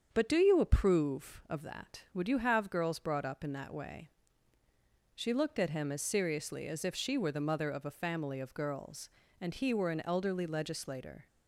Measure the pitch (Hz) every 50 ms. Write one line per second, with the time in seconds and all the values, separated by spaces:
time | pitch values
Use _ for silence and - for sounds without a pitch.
0 | _ _ _ 226 226 - 294 330 370 392 392 330 214 - - - - 196 185 165
1 | 151 143 135 143 - - - - - - - 147 151 - - - - _ - -
2 | - _ - 185 175 208 277 254 220 247 233 220 208 190 - 175 165 165 160 -
3 | _ 160 151 143 139 135 139 _ - 147 139 139 139 - - 151 139 - - -
4 | 160 151 _ _ _ _ _ _ _ _ _ _ _ _ _ _ _ _ _ _
5 | _ _ _ - - 233 240 262 311 294 - - 185 156 151 156 147 143 143 147
6 | - - - 208 185 165 151 151 - - 147 135 135 147 160 151 - 185 - -
7 | - - 269 277 196 151 139 147 147 151 156 151 156 147 135 143 143 147 - -
8 | - 170 165 165 151 139 135 135 131 127 - - 151 147 139 135 - - 147 -
9 | - - _ _ _ _ _ _ 185 175 165 - 262 269 240 214 185 170 160 160
10 | - - 175 185 185 196 185 180 180 160 156 156 156 - 160 - - - 135 127
11 | - - 67 - - _ _ _ _